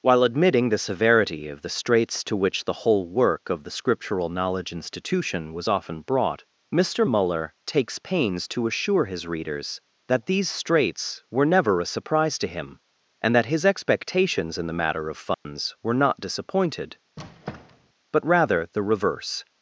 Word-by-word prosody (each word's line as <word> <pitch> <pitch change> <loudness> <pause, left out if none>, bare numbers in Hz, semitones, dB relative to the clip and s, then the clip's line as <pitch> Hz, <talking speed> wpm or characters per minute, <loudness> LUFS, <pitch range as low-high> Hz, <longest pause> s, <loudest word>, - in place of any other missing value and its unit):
While 125 -1 +7
admitting 125 0 +4
the 105 -2 +1
severity 105 -7 +3
of 75 -1 -12
the - - -8
straits 115 -1 +1
to - - -3
which - - 0
the - - -4
whole 100 -5 +3
work 85 - +1
of - - -4
the - - -12
Scriptural 85 -2 -2
Knowledge 90 0 -3
Institution 85 - -4
was 85 +1 -4
often 80 -1 -1
brought, 130 +6 -1 0.3
Mister 185 +7 +2
Muller 85 - +1
takes - - -1
pains 105 - -1
to 120 -2 -1
assure 195 - +1
his 90 -3 -7
readers 80 -3 -6 0.3
that 125 -2 +1
these 190 -1 +1
straits - - 0
were 135 +5 +3
never 170 - +4
a 85 - -2
surprise 155 - 0
to - - -1
him, 70 -1 -10 0.4
and 110 - +3
that 120 - +5
his 160 +1 -1
expectations 185 - +1
in 85 - -4
the 80 - -6
matter 80 -2 -2
of 80 - -8
funds 75 -1 -5
were 115 - -1
not 140 +3 +3
disappointed, 190 -7 -3 1.1
but 155 -1 +1
rather 160 - +4
the 105 - -1
reverse. 105 +1 -1
110 Hz, 160 wpm, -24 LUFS, -, 1.1 s, While